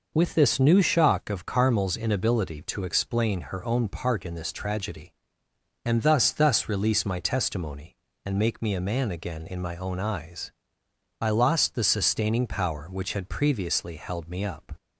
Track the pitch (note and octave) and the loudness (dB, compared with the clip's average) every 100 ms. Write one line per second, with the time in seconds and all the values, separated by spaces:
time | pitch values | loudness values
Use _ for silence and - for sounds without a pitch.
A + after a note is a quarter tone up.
0 | _ D3+ E3+ - C#3+ - C3+ F#3+ F3 E3 | _ 0 2 4 4 6 6 6 6 4
1 | D3+ F#2 - G2 - B2 C3 A2+ F#2+ F2 | 4 2 -2 -6 -2 2 4 4 2 0
2 | A2+ G2+ A2 A#2+ F#2 D2+ - - F2+ - | 0 2 2 2 0 -4 -6 -4 -2 -2
3 | - A#2 A2+ F#2 - F#2 G2+ A#2+ A2 - | 0 0 2 0 -4 -6 0 0 0 -2
4 | B2+ A2+ F2 E2+ D#2+ - G#2 G#2+ F#2+ E2 | -2 0 -2 -6 -6 -6 -4 -2 -4 -10
5 | D#2+ _ _ _ _ _ _ _ A#2 A#2 | -14 _ _ _ _ _ _ _ 0 2
6 | C3+ D3 - - D#3 A2+ - G2+ G#2 G#2 | 4 4 2 4 2 2 0 0 2 2
7 | G2+ F2+ - C3 - F#2+ D#2 C#2+ D2+ _ | 0 -2 -2 -2 -2 -4 -4 -6 -12 _
8 | _ _ G2+ G2 A2+ - A2 F#2+ F#2 B2 | _ _ -2 2 2 0 -2 0 0 0
9 | A#2+ F2 F2+ D#2+ D#2+ F#2 F2+ E2+ F#2 F2+ | -2 -4 -6 -6 -6 -4 -4 -4 -4 -2
10 | G#2 F#2+ D#2+ F2 - _ _ _ _ _ | -2 -4 -6 -12 -14 _ _ _ _ _
11 | _ _ A2+ G#2+ B2+ D#3 - - A2 G#2 | _ _ 0 2 2 2 -2 -2 -2 0
12 | F2+ - A2 A#2 B2 - F2+ D2 D#2 F#2+ | 0 0 0 0 -2 -2 -2 -2 -6 -6
13 | F#2 G2+ F#2+ - D3 A#2 F2 - F2 D#2+ | -4 -4 -4 0 0 0 -2 -4 -6 -10
14 | - F2 E2 F2+ G2+ D#2+ - - _ | -6 -6 -4 -4 -4 -6 -12 -14 _